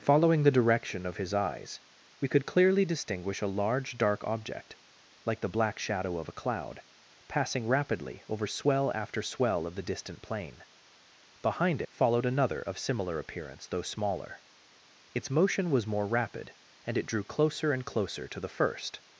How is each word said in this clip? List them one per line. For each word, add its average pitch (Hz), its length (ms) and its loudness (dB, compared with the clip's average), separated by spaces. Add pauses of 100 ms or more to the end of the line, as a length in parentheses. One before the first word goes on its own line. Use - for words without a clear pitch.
Following 156 400 6
the 143 160 8
direction 117 480 4
of 90 120 -4
his 92 140 -2
eyes 85 480 -2 (400)
we 139 80 -2
could 135 200 2
clearly 190 380 4
distinguish 98 540 -4
a 98 160 -2
large 117 440 -2
dark 104 240 2
object, - 520 -6 (500)
like 113 160 -2
the 98 140 -4
black 110 220 2
shadow 92 400 -2
of 80 100 -4
a - 80 -12
cloud, 95 460 -6 (460)
passing 127 400 -2
rapidly 110 600 -2
over 107 200 -2
swell 135 480 0
after 107 260 -4
swell 98 460 0
of 85 80 -8
the 95 80 -6
distant 90 400 -8
plain; 87 400 -10 (800)
behind 127 460 0
followed 120 360 4
another 127 360 2
of 92 160 -6
similar 90 420 -2
appearance 73 480 -10
though 92 140 -2
smaller. - 640 -6 (680)
Its - 160 -4
motion 175 400 2
was 123 160 2
more 104 220 0
rapid, 113 460 -2 (320)
and 117 100 -4
it - 100 0
drew 107 200 -2
closer 151 480 0
and 127 100 -4
closer 87 460 -4
to - 100 -8
the 90 160 -8
first. - 460 -2 (180)